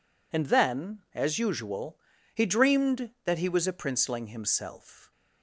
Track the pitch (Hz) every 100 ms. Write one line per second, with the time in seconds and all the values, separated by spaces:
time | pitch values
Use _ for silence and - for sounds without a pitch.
0 | _ _ _ 160 143 247 147 127 185 214
1 | _ - 143 156 233 131 107 98 135 -
2 | _ _ _ - 214 208 269 277 269 262
3 | 233 _ - 165 180 175 170 180 143 127
4 | - 120 110 117 104 - 95 - - -
5 | - _ _ _